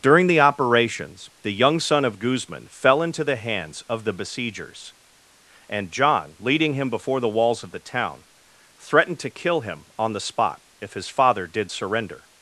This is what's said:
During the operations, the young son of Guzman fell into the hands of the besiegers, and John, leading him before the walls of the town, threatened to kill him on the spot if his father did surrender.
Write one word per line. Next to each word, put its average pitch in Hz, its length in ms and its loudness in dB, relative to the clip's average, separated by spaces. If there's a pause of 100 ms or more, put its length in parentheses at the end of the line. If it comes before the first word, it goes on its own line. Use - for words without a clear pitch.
During 160 240 6
the 175 140 4
operations, 120 880 2 (140)
the 107 80 -2
young 131 280 4
son 147 260 2
of 107 120 -2
Guzman 104 520 -6
fell 139 340 4
into 165 200 -4
the 147 120 0
hands 101 520 -8
of 113 160 -4
the 107 100 -2
besiegers, 98 840 -10 (760)
and 104 220 -6
John, 110 480 2
leading 147 340 0
him 135 160 -4
before 127 300 -2
the 120 80 0
walls 113 340 0
of 92 80 -16
the 90 80 -14
town, 87 460 -6 (520)
threatened 160 440 0
to 131 100 -8
kill 170 300 -4
him 85 260 -10 (140)
on 113 140 -2
the 101 60 -6
spot - 440 -2 (180)
if 98 120 -14
his 98 140 -10
father 123 380 2
did 95 260 -4
surrender. 101 600 -6 (120)